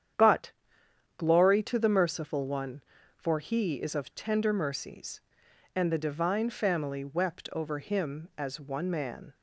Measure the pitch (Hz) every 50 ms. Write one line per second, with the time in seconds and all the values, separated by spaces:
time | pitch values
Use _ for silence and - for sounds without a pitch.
0 | _ _ _ - 226 220 170 - - - _ _ _ _ _ _ _ _ _ _
1 | _ _ _ - 160 156 165 170 180 190 196 214 208 - - 226 208 214 208 196
2 | 180 160 - - 151 - - 143 135 131 139 139 135 135 131 147 _ _ _ -
3 | - _ _ _ - 170 160 151 - - 233 233 220 175 147 - - 151 - 151
4 | 135 - _ - - 220 214 214 214 214 214 202 160 139 139 - - - - -
5 | - - - - _ _ _ _ _ _ _ _ _ _ _ 185 180 170 160 156
6 | 151 151 143 156 170 175 196 214 226 233 - - 220 196 180 160 147 139 139 139
7 | 139 139 135 165 185 175 - - - - - 160 156 147 151 147 - - 208 202
8 | 170 143 139 151 160 - _ - 147 135 135 - 139 139 135 143 175 185 180 156
9 | 143 123 - - 131 - - _